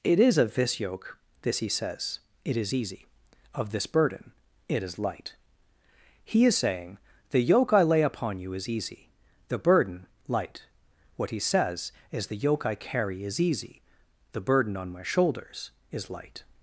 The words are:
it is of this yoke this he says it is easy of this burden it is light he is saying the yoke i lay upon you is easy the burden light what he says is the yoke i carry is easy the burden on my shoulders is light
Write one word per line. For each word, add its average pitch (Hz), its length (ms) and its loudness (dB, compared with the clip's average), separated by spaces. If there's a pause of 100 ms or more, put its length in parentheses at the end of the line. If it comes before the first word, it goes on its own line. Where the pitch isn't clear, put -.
it 170 160 4
is 226 200 6
of 113 160 2
this 123 240 0
yoke 95 380 -8 (260)
this - 160 -2
he 107 100 -4
says - 500 -6 (240)
it 127 140 -2
is 107 160 -2
easy 107 320 -6 (480)
of 110 180 -4
this 104 140 -4
burden - 460 0 (360)
it 123 140 0
is 90 160 -8
light 98 380 -6 (880)
he 226 220 4
is 240 120 4
saying 92 440 -2 (320)
the 127 100 4
yoke 214 320 4
i 196 100 8
lay 160 180 4
upon 117 380 -2
you 92 140 -8
is 95 160 -6
easy - 400 -6 (400)
the 110 100 -4
burden 101 480 2 (200)
light 110 360 -4 (540)
what 107 140 -4
he 110 80 -6
says 98 520 0 (200)
is 117 160 -4
the 107 100 -8
yoke 147 280 0
i 110 100 0
carry 101 500 -4
is 101 160 -4
easy 170 420 -2 (500)
the 107 80 -4
burden 110 360 2
on 92 140 -6
my 90 120 -12
shoulders - 680 -2 (200)
is 104 180 -8
light - 340 -14 (200)